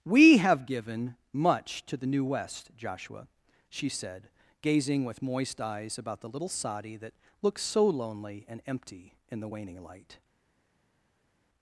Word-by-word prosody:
"We 290 - +12
have 175 - +4
given 120 -1 -6 0.2
much 160 +5 0
to - - -6
the 130 -2 -6
New 135 0 0
West, 135 +1 -6
Joshua," - - -11 0.4
she 145 - -5
said, 95 -8 -8 0.3
gazing 145 -2 +2
with 115 -3 -10
moist 130 0 -4
eyes 110 0 -6
about 110 -2 -9
the 115 - -12
little 150 +10 -7
soddy 110 - -5
that 110 +1 -15 0.3
looked 200 -1 +1
so 215 -1 +3
lonely 105 - -3
and 115 0 -14
empty 100 -8 -10 0.2
in 115 -4 -9
the 110 - -9
waning 100 -4 -12
light. 90 +3 -20
120 Hz, 150 wpm, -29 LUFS, 110-140 Hz, 0.4 s, We